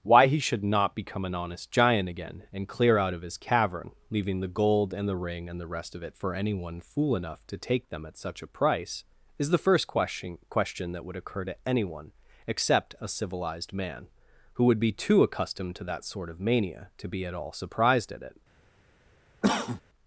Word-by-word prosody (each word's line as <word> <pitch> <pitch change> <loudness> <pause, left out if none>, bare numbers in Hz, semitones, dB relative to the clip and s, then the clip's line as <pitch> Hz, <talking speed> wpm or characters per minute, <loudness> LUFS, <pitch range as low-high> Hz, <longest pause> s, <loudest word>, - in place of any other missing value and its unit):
Why 120 +2 +11
he 145 +4 +3
should 120 -6 0
not 100 -1 +3
become 100 -2 -6
an 90 -1 -4
honest 85 0 -7
giant 120 -7 +5
again 85 -1 -10
and 95 0 -6
clear 120 -2 +5
out 95 -3 +2
of 85 - -8
his 85 -1 -8
cavern, 105 -9 +1 0.2
leaving 100 -3 -1
the 95 - -2
gold 105 0 +3
and 100 +2 -2
the 95 - -1
ring 85 -1 -6
and 85 +1 -8
the 85 - -9
rest 85 0 -7
of 85 - -11
it - - -10
for 95 -2 -4
anyone 95 -3 -3
fool 145 +7 0
enough 80 -3 -8
to - - -8
take 125 0 -2
them 80 -2 -9
at 80 - -16
such - - -8
a - - -11
price, - - 0 0.3
is 145 - -1
the 175 - +6
first 185 -1 +4
question 90 -2 -2
question 90 -1 -2
that 85 - -8
would 90 +2 -10
occur 95 +1 -7
to 95 - -6
anyone 110 -11 -1 0.3
except - - +2
a - - -7
civilized 85 -2 -5
man, 95 -2 -6 0.5
who 125 - +1
would 120 -3 +6
be 110 -1 +2
too - - +5
accustomed 90 -2 0
to - - -10
that - - -6
sort 90 -3 -7
of 80 +1 -13
mania 110 -3 0
to - - -9
be 95 -1 -4
at 90 0 -7
all 85 - -7
surprised - - +2
at - - -13
it. - - -15
95 Hz, 205 wpm, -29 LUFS, 85-110 Hz, 0.5 s, Why